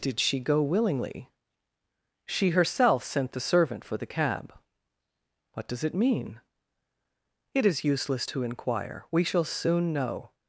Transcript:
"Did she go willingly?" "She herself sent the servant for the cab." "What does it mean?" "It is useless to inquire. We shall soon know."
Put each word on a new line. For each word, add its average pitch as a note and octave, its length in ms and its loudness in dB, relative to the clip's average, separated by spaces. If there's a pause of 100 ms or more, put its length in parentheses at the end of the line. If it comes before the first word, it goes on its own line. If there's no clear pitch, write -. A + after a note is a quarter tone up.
"Did B2+ 180 -2
she - 200 0
go D3 240 2
willingly?" D3 640 0 (960)
"She - 240 0
herself E3+ 540 4
sent C3+ 300 -2
the B2+ 60 -4
servant C#3 460 2
for A2 120 -4
the - 100 -6
cab." - 460 -2 (1000)
"What - 140 -6
does B2 160 -4
it D#3 100 -2
mean?" E3+ 480 -2 (1120)
"It C4 120 2
is F3 180 2
useless C3+ 420 -2
to B2+ 180 -4
inquire. A#2 680 -6
We E3+ 120 2
shall E3+ 200 2
soon E3+ 480 0
know." B2 380 -4 (180)